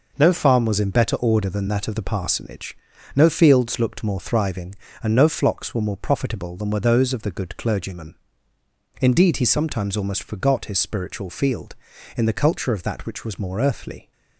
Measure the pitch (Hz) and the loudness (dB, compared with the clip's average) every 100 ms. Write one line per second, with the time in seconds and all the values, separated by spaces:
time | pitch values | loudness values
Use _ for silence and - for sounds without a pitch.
0 | _ - 160 175 143 127 113 101 101 117 | _ 2 2 4 4 4 4 0 2 2
1 | 113 - 117 110 98 101 98 101 - 107 | 2 0 2 2 0 -2 -2 -2 -2 -4
2 | 101 104 92 - - 60 - - _ _ | -2 -2 -2 -6 -8 -12 -14 -16 _ _
3 | - - 160 - 160 131 117 - 117 - | -4 4 4 6 6 6 4 -2 -4 -2
4 | 107 95 - 113 98 92 87 98 - - | -4 -4 0 0 0 -4 -10 -14 -20 -6
5 | 110 113 156 - 131 - - 117 107 101 | 0 4 4 4 0 0 -6 -4 -2 -4
6 | - 139 110 98 90 90 104 107 113 120 | -2 -2 -2 -4 -6 -4 -2 0 2 4
7 | 127 123 104 92 92 - 117 104 98 87 | 2 -2 -4 -6 -8 -4 -2 -2 -4 -10
8 | 78 - _ _ _ _ _ _ _ - | -12 -16 _ _ _ _ _ _ _ 0
9 | 127 123 185 - 123 151 160 113 101 101 | 2 6 4 2 0 0 -2 -2 -2 -2
10 | 98 95 - 98 135 135 - 98 - 104 | -4 -6 -8 -2 0 0 -2 -6 -4 -6
11 | 87 - 95 - 139 101 78 - _ - | -6 -8 -10 -2 -2 -2 -8 -18 _ -20
12 | - - 110 - 147 175 - 104 110 - | -10 -2 0 2 0 2 -2 -2 -4 -6
13 | - - 113 - 92 95 139 - - 87 | -8 -8 -10 -6 -6 0 -2 -2 -10 -12
14 | _ _ _ | _ _ _